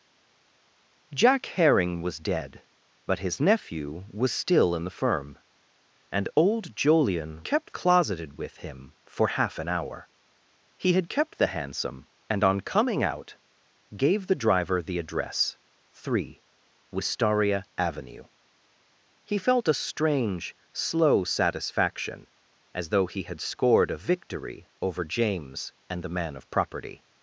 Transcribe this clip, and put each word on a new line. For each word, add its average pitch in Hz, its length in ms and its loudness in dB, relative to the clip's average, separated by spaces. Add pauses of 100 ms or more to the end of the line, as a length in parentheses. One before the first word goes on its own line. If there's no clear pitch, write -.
(1120)
Jack 247 320 4
Herring 92 560 4
was 85 180 -4
dead, 80 440 -4 (420)
but 92 140 0
his 90 200 -4
nephew 87 720 0
was 120 200 0
still 101 460 2
in 82 80 -2
the 92 140 -6
firm, 73 400 -2 (720)
and 98 240 -2
old 185 400 2
Jolyon 90 680 2
kept - 300 -4
closeted 104 680 0
with 78 220 -8
him 69 380 -14 (100)
for - 220 0
half - 300 -2
an 80 80 -6
hour. 78 440 -4 (680)
He 185 160 2
had 175 160 2
kept - 300 -2
the 104 80 4
hansom, 71 640 -8 (200)
and 104 160 2
on 98 160 4
coming 208 420 0
out, 76 340 -4 (600)
gave 180 300 0
the 185 100 0
driver 92 460 2
the 87 160 -4
address, - 580 -4 (340)
three, 92 520 -4 (500)
Wistaria 101 680 0 (160)
Avenue. 69 460 -4 (1000)
He 208 140 -2
felt 254 300 2
a 151 60 4
strange, 127 800 -2 (200)
slow 143 500 2
satisfaction, - 1000 -2 (480)
as 85 160 -4
though 98 160 4
he 92 160 -6
had 85 180 -10
scored 107 500 4
a 82 60 -2
victory 82 720 -6 (140)
over 92 200 -2
James 82 720 -2 (160)
and 90 160 -6
the 87 60 -8
man 85 260 -4
of 67 160 -16
property. 60 540 -4 (180)